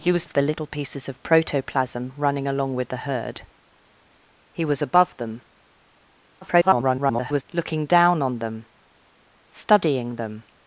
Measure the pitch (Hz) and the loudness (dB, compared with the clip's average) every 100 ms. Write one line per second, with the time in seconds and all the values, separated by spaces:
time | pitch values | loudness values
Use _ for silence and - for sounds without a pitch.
0 | 175 175 - - 143 151 151 147 143 143 | 2 0 0 0 0 -2 -6 -6 -6 -6
1 | - 131 - 165 160 143 - 139 131 123 | -8 -10 2 2 4 -4 -2 -2 -2 -4
2 | 127 135 143 143 139 139 135 127 123 123 | -8 -2 -2 0 -2 -2 -2 -4 -4 -6
3 | 143 127 113 117 - _ _ _ _ _ | -4 -4 -4 -8 -12 _ _ _ _ _
4 | _ _ _ _ _ - 160 143 135 180 | _ _ _ _ _ -6 -2 0 2 4
5 | 180 - 117 117 _ _ _ _ _ _ | 4 -2 -8 -8 _ _ _ _ _ _
6 | _ _ _ _ - 175 180 123 131 131 | _ _ _ _ 0 2 4 4 2 2
7 | 139 120 123 143 - 170 - 156 147 170 | 0 0 -2 -4 -2 -6 -4 -4 2 4
8 | 175 170 135 120 113 110 110 _ _ _ | 4 2 0 -2 -6 -8 -14 _ _ _
9 | _ _ _ _ _ - - 208 165 135 | _ _ _ _ _ -10 2 4 4 0
10 | 120 120 110 110 - _ | -2 -6 -8 -8 -16 _